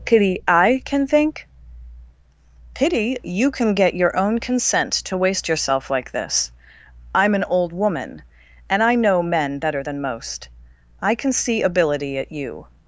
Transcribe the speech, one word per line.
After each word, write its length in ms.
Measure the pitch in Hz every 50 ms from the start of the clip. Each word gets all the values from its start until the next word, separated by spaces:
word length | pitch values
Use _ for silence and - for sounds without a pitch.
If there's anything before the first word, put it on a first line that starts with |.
| -
"Pity 380 | - 233 220 202 190 185 - -
I 340 | - 175 170 180 220 262 262 -
can 220 | - 285 285 277
think?" 420 | 269 302 302 302 311 302 - - _ - - - - - - - - - - - - _ _ _ _ _ _ _ _ _ - - - -
"Pity 440 | - 269 339 349 240 208 233 262 - -
you 280 | - 175 190 247 285
can 240 | 269 - 240 220 202
get 180 | 196 190 180 -
your 240 | 180 180 170 -
own 220 | - 196 208 226 233
consent 540 | - - 254 254 - - - 175 143 - -
to 220 | - - - 190
waste 320 | 185 185 185 190 - -
yourself 440 | - 160 151 - - 135 135 - -
like 200 | 139 131 123 -
this. 380 | - 117 95 - - - - - - - - - - - - - - - - - -
I'm 220 | 190 196 208 202
an 80 | 196 196
old 280 | - 180 185 175 170
woman, 520 | 165 180 208 208 170 135 113 69 65 76 - _ _ - - _ - - -
and 140 | - 185 202
I 140 | 226 233 247
know 260 | 240 226 208 190 180
men 380 | 170 170 175 160 147 139 143 139
better 240 | 151 156 147 139
than 200 | 139 151 143 143
most; 480 | 143 135 117 113 - - - - - - - - - - - _ _ _ _ -
I 140 | - 196 233
can 160 | - - 277
see 300 | 254 - - - 226 220
ability 540 | - 180 175 185 165 151 147 139 143 139 135
at 140 | 135 - -
you. 380 | 156 147 139 120 76 82 90 - _ _ _